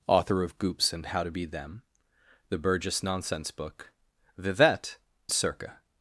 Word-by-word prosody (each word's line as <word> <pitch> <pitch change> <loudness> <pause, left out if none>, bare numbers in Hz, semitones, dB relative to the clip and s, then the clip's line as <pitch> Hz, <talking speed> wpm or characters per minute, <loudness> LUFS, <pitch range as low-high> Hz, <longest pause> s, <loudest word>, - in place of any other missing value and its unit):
Author 95 -2 +4
of 85 -2 -7
"Goops 95 -4 +2
and 80 -1 -9
How 90 -3 -1
to 85 - -5
Be 90 +1 -5
Them," 80 - -11 0.7
"The - - -3
Burgess 95 0 0
Nonsense 95 -5 -3
Book," - - -12 0.5
"Vivette," 95 0 +4 0.4
circa. - - -1
90 Hz, 140 wpm, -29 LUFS, 85-95 Hz, 0.7 s, Author